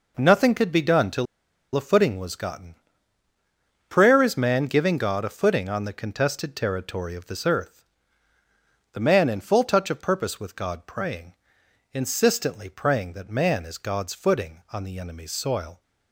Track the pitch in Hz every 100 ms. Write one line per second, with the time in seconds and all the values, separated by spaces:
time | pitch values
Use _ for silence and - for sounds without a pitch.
0 | _ - 139 202 254 226 208 165 147 165
1 | 101 107 123 _ _ _ _ 139 - 202
2 | 185 95 90 - 98 76 90 80 _ _
3 | _ _ _ _ _ _ _ _ _ -
4 | 214 269 254 - 123 127 143 147 175 185
5 | 107 98 104 - 202 185 92 104 104 -
6 | 110 - 139 - 151 - 110 92 - 95
7 | 87 87 - 95 170 143 - _ _ _
8 | _ _ _ _ _ _ _ _ _ -
9 | 120 196 151 101 - 220 247 196 190 151
10 | - 185 104 - 101 - 95 85 - -
11 | 175 87 85 _ _ _ _ _ _ 135
12 | 127 - 226 226 139 101 101 - 143 131
13 | 90 92 95 113 180 113 82 - 107 101
14 | 95 - 190 185 82 82 _ 107 95 92
15 | 90 82 80 - - 117 80 87 _ _
16 | _